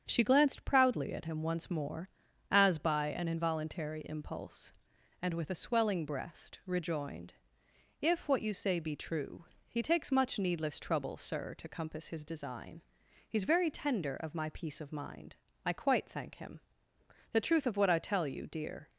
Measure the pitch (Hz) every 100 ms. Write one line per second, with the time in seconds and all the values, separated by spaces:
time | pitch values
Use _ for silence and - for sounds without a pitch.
0 | - - 220 269 294 - - 269 262 202
1 | 139 - 160 156 160 165 - 165 147 151
2 | 185 _ _ _ _ 202 196 160 165 151
3 | 151 - 170 165 165 160 156 - 151 156
4 | - 151 147 160 - - - _ _ _
5 | _ _ 180 165 160 180 - 233 220 185
6 | 160 139 165 - - - - 180 165 156
7 | 143 151 180 - _ _ _ _ _ _
8 | 302 339 - 269 214 202 202 175 156 147
9 | - 160 135 - - - _ 233 - 339
10 | - 269 254 - 185 170 156 - - 156
11 | 135 - - 156 - - - - 156 160
12 | - 160 151 165 135 120 - 170 _ _
13 | _ - _ 220 190 339 339 - 294 233
14 | 151 - 151 160 156 - 160 - 143 151
15 | 143 151 - - _ _ 175 175 - 247
16 | - 151 131 - - - _ _ _ _
17 | _ - _ 226 - 330 262 202 190 165
18 | - 196 151 135 - 160 151 - 151